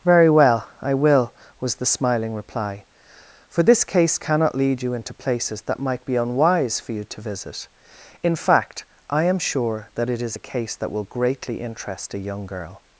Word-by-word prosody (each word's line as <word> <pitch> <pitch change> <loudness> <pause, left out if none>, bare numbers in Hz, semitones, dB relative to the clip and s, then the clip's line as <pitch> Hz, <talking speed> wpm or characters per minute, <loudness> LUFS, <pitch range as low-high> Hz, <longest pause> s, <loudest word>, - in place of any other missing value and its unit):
"Very 175 -2 +8
well, 135 -8 +6
I 135 +1 -1
will," 135 -3 +4 0.3
was 125 -1 -2
the 125 - -6
smiling 120 -4 +1
reply, 105 -2 -6 0.6
"for - - +1
this 235 +5 +7
case 170 -3 +3
cannot 155 -1 +1
lead 135 -1 +1
you 125 0 -2
into 125 +1 -7
places 120 -5 -3
that - - -4
might 130 -2 -3
be 130 - -2
unwise 125 +3 +2
for - - -10
you 105 -2 -5
to 105 - -12
visit. 105 -3 -8 0.6
In 170 -1 +1
fact, - - +2 0.3
I 155 +3 +2
am 185 +1 +2
sure 115 -8 -2
that 120 +1 -2
it 120 -1 -2
is 115 -2 -4
a 110 - -8
case 115 -4 -5
that - - -6
will 105 0 -3
greatly 125 +2 -3
interest 115 -5 -8
a - - -4
young 100 0 -7
girl." 90 -3 -11
125 Hz, 190 wpm, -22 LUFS, 110-140 Hz, 0.6 s, Very